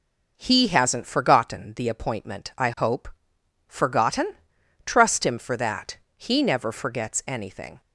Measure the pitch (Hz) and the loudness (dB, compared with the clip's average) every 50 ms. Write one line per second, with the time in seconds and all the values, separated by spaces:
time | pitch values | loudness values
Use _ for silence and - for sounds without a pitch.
0 | _ _ _ _ _ _ _ _ - - 254 254 254 208 175 139 127 - - 120 | _ _ _ _ _ _ _ _ 0 4 4 4 4 4 4 4 4 4 0 -4
1 | - - - 151 123 156 143 120 113 - - 95 - 104 110 - 123 117 110 - | -8 -4 -4 0 4 6 6 6 6 0 -8 -12 -12 -12 -8 -4 -4 -4 -4 -4
2 | - 139 113 101 - 113 101 95 - - - - 131 120 117 - 131 110 120 - | -4 -6 -6 -6 -8 -10 -12 -12 -12 -16 -4 -2 -2 -2 0 0 0 0 -2 -2
3 | _ - - _ _ _ _ _ _ _ _ _ _ _ - - 151 131 123 123 | _ -16 -18 _ _ _ _ _ _ _ _ _ _ _ -2 -2 -2 2 2 2
4 | 110 123 - 254 330 415 - _ _ _ _ _ _ _ _ _ _ - - 247 | 2 2 2 0 -4 -4 -6 _ _ _ _ _ _ _ _ _ _ 0 4 4
5 | 233 - - - - 143 120 113 - - 127 117 123 110 104 - - - - _ | 4 4 4 0 -2 -2 -2 -2 -6 -6 -4 -2 0 -2 -2 -4 -8 -14 -18 _
6 | _ _ _ _ - - - 285 294 208 139 120 - 110 110 - - 127 113 127 | _ _ _ _ -4 0 0 2 2 2 0 0 -2 -4 -6 -4 -6 -6 -4 -4
7 | 110 110 - - - - 131 117 101 95 - - - - 80 - _ _ | -6 -4 -6 -8 -6 -6 -8 -6 -8 -10 -12 -14 -16 -16 -16 -20 _ _